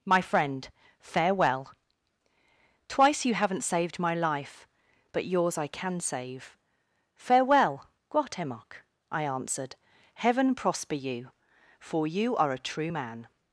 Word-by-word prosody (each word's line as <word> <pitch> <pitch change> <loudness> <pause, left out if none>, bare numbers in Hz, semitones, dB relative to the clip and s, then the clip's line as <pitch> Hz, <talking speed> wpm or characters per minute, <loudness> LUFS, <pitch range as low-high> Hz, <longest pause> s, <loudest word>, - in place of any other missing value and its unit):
My 185 -1 +6
friend, 135 -6 0 0.3
farewell. 165 -7 +1 1.2
Twice 275 +1 +5
you 250 -3 +2
haven't 200 -2 0
saved 170 -3 -1
my 170 -1 +1
life, 155 -4 -3 0.4
but - - -2
yours 175 -2 +1
I 155 -2 -2
can 180 +4 -5
save." 130 -5 -6 0.6
"Farewell, 255 - +4 0.2
Guatemoc," 175 - -4 0.3
I 160 - -2
answered 130 -1 -4 0.4
"heaven 255 +3 +3
prosper 180 -7 -2
you, 130 -3 -7 0.5
for 160 -2 -2
you 215 +9 -1
are 155 -8 +3
a 130 - -5
true 155 +4 -4
man." 115 -8 -7
170 Hz, 120 wpm, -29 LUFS, 135-200 Hz, 1.2 s, My